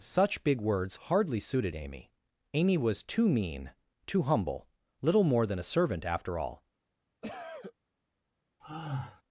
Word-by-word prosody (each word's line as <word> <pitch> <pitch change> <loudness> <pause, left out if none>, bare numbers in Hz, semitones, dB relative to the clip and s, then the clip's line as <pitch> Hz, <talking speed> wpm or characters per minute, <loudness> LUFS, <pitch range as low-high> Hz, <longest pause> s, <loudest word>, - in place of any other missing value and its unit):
Such 195 +3 +2
big 140 -4 +2
words 100 -3 -1
hardly 170 - 0
suited 100 - 0
Amy. 70 -3 -12 0.4
Amy 175 +5 +3
was 115 - 0
too 225 +1 +1
mean, 85 - -1 0.3
too - - +1
humble, - - -1 0.3
little 170 +9 +5
more 120 -9 +3
than 100 -2 -4
a 90 - -5
servant 175 - +1
after - - -4
all. - - -7
120 Hz, 125 wpm, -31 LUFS, -, 0.4 s, little